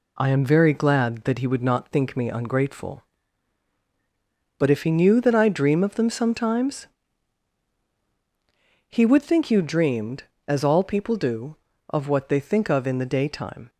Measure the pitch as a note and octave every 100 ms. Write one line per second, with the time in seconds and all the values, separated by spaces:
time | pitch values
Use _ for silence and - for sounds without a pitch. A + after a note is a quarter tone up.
0 | _ - C3+ C3+ C3 D3+ E3 C#3+ D3 C#3+
1 | A#2+ A#2 C3+ B2 B2+ B2+ B2+ B2 - D3
2 | C3 C3+ A#2 A2+ A#2 C3 C3+ - F2+ -
3 | _ _ _ _ _ _ _ _ _ _
4 | _ _ _ _ _ _ C#3 C#3+ E3 D#3+
5 | F#3 A#3 B3 A3+ A3 F3+ D3 D#3 G3+ -
6 | A3+ - A#3 A3+ A3+ A#3 C4 - - _
7 | _ _ _ _ _ _ _ _ _ _
8 | _ _ _ _ _ _ _ _ _ -
9 | A3+ C#4+ - E4+ - G#3+ D3+ D#3+ D#3 A#2
10 | G#2+ C3+ - _ - C#3+ C#3+ D#3+ F#3+ G3+
11 | G3+ A3+ C3+ A2+ C3+ D#3 _ _ - D3+
12 | C#3 C#3 - C#3+ - G#3 G#3 C#3 B2+ B2+
13 | B2+ C3+ D3 - G#2 - A#2